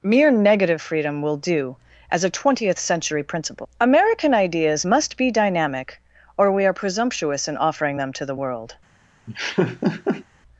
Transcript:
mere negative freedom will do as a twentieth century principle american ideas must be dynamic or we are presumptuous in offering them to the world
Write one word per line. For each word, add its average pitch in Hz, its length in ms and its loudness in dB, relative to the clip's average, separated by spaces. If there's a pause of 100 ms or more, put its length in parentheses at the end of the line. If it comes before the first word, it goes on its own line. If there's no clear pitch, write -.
mere 262 280 6
negative 202 500 4
freedom 147 400 -4
will 151 160 -2
do 143 380 -2 (340)
as 175 140 0
a 190 60 0
twentieth 226 500 0
century 156 440 -2
principle - 460 -8 (100)
american 311 540 4
ideas 165 520 2
must 233 340 0
be 254 120 0
dynamic 170 720 -2 (380)
or 196 140 4
we 196 140 2
are 190 80 4
presumptuous 190 720 -4
in 147 100 -6
offering 143 420 -2
them 135 160 -6
to 147 120 -8
the 135 100 -6
world 127 420 -8 (1800)